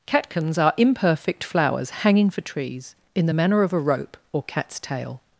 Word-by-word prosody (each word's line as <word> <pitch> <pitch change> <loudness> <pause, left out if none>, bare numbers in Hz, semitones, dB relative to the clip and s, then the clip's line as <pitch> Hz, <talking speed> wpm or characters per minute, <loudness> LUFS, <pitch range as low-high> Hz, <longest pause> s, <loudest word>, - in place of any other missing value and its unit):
Catkins 170 - -1
are 155 -1 +5
imperfect 190 - +2
flowers 150 -6 0
hanging 205 -1 +4
for 190 - -4
trees 130 -3 -9 0.2
in 180 -4 +1
the 160 - +1
manner 180 +6 +3
of 190 -2 +1
a 175 - +1
rope 145 -3 -2 0.2
or - - -2
cat's - - -6
tail. 60 +1 -8
170 Hz, 180 wpm, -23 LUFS, 150-200 Hz, 0.2 s, are